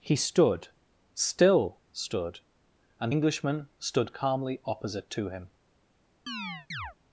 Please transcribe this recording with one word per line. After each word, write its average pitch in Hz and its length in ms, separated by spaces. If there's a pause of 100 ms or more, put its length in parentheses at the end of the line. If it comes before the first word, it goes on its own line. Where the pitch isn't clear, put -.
He 151 120
stood, 127 540 (440)
still 175 680 (100)
stood, - 480 (600)
and 117 140
Englishman 147 680
stood - 340
calmly 135 540
opposite 104 440
to 104 180
him. 92 240 (1600)